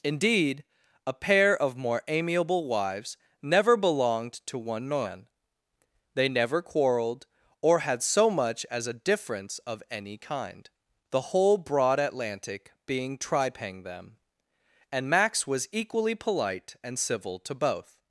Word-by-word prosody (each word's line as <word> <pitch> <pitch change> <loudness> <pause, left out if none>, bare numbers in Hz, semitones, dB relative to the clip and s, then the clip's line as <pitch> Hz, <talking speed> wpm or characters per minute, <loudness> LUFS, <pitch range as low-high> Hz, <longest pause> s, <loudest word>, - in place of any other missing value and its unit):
Indeed, 150 - +2 0.4
a 130 - -3
pair 195 +7 +6
of 135 -3 -1
more 120 -2 -2
amiable 170 +2 +1
wives 100 -2 -3 0.2
never 205 +11 +6
belonged 120 - +1
to 135 - -6
one 115 +2 -6
man; 145 -2 -4 0.9
they 130 0 +4
never 130 +6 +1
quarreled, 125 -5 0 0.3
or 170 +2 +6
had 125 -4 -1
so 215 - +5
much 115 - -1
as 120 0 -3
a 120 0 -7
difference 190 - -2
of 115 -3 -10
any 105 -2 -9
kind; - - -9 0.4
the 130 0 -1
whole 195 +2 +5
broad 140 -4 +2
Atlantic 110 -8 -5 0.2
being 130 0 -4
tripang 110 -10 -2
them; 90 +4 -14 0.7
and 130 -1 -2
Max 210 +9 +4
was 135 -1 -2
equally 225 +1 -1
polite 200 - -3
and 125 +1 -9
civil 95 -6 -2
to 95 - -9
both. - - -3
130 Hz, 135 wpm, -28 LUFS, 115-175 Hz, 0.9 s, pair